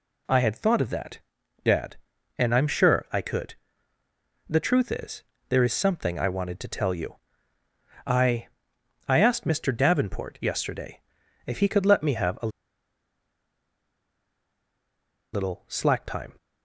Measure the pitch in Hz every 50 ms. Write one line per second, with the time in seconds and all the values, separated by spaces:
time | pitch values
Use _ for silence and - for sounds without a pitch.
0 | _ _ _ _ _ - 135 127 123 113 101 - - 208 233 214 131 - - 80
1 | - - - - _ _ _ _ _ _ _ _ _ 113 101 78 - - - -
2 | _ _ _ _ _ _ _ - 131 117 117 123 143 147 - - 190 170 107 -
3 | - _ - 101 - - - 92 - - - _ _ _ _ _ _ _ _ _
4 | _ _ _ _ _ _ _ _ _ - 156 156 - - 254 254 247 - - -
5 | - - - - _ _ _ _ _ _ 127 131 123 117 - - - 196 180 -
6 | - 90 87 80 76 95 92 92 92 90 90 - - - - - 104 95 92 82
7 | 80 - - _ _ _ _ _ _ _ _ _ _ _ _ _ _ _ - -
8 | - 123 123 127 127 127 120 117 - _ _ _ _ _ _ _ _ _ _ _
9 | _ - 131 139 190 247 233 - - 143 151 - - 135 120 113 131 156 180 156
10 | 117 95 - - - - - - - 107 - - - - 95 - 76 - - _
11 | _ _ _ _ _ _ _ _ _ - 123 - 202 196 - 202 180 196 202 -
12 | - 156 123 82 101 90 - - - 110 - _ _ _ _ _ _ _ _ _
13 | _ _ _ _ _ _ _ _ _ _ _ _ _ _ _ _ _ _ _ _
14 | _ _ _ _ _ _ _ _ _ _ _ _ _ _ _ _ _ _ _ _
15 | _ _ _ _ _ _ - 101 95 95 87 - _ _ - - - 156 131 -
16 | _ - - 85 - - - _ _ _ _ _